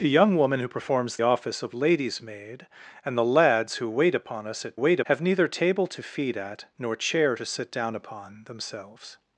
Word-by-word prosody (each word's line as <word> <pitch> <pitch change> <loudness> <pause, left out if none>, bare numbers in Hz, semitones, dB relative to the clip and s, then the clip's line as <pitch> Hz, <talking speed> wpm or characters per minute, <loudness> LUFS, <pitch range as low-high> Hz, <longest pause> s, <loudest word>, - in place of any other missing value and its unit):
The 150 -2 +5
young 200 -2 +6
woman 135 -4 +3
who 125 - -3
performs 125 -2 -3
office 120 +1 +1
of - - -8
lady's 140 - +1
maid, 110 +1 -15 0.4
and 135 -4 -5
the 115 - +3
lads 115 -4 +4
who 120 - -4
wait 165 +11 +3
upon 105 -2 -6
us 110 - -7
at - - -12
wait, 175 - +3
have 145 +2 +1
neither 180 -2 +3
table 185 +3 +1
to - - -11
feed 135 -5 -5
at 100 +1 -9
nor 120 -3 -4
chair 155 +6 +1
to - - -9
sit - - -6
down 115 -3 -4
upon 100 0 -14
themselves. 115 -2 -12
125 Hz, 200 wpm, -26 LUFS, 115-155 Hz, 0.4 s, young